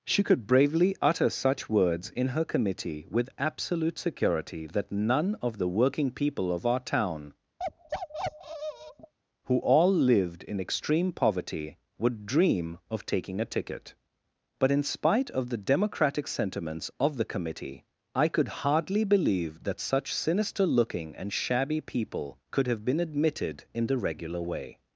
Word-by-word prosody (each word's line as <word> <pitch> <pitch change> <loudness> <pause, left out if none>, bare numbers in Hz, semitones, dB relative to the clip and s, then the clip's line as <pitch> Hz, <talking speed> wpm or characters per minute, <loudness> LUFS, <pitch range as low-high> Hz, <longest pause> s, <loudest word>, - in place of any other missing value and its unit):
She 200 - +3
could 120 - +3
bravely 155 +9 +5
utter 155 +3 +4
such 135 +1 0
words 90 -4 +2
in 125 +1 -1
her 155 +5 0
committee 90 - -2
with 120 +4 0
absolute 160 +3 -1
security 80 -1 -1
that 95 +5 -3
none 130 - +1
of 120 -3 -2
the 90 - 0
working 130 - +2
people 135 -9 -1
of 85 +3 -3
our 120 +1 +3
town, 80 - -2 2.1
who 125 0 +3
all 175 +8 +6
lived 100 - +3
in 100 -2 -5
extreme 160 - 0
poverty, 90 - -1 0.2
would 115 -2 -1
dream 95 - +2
of 110 -1 -5
taking 95 +2 -2
a 115 - 0
ticket. - - -6 0.7
But 135 +1 +4
in 145 +1 +3
spite 240 - +2
of 125 -1 -2
the 120 - -2
democratic 145 - +1
sentiments 80 -5 -3
of 145 0 +2
the 115 - 0
committee, 80 - -6 0.3
I - - +4
could - - -1
hardly 165 +9 +2
believe 95 - +1
that - - -3
such 135 +1 0
sinister 195 +3 +1
looking 110 - 0
and 100 +2 -7
shabby 135 +9 +1
people 110 - -5
could 135 -2 +1
have 115 -3 -1
been 130 +7 +1
admitted 150 - -1
in 115 0 0
the 135 -1 +1
regular 85 -3 -4
way. 85 0 -6
125 Hz, 150 wpm, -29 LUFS, 90-150 Hz, 2.1 s, all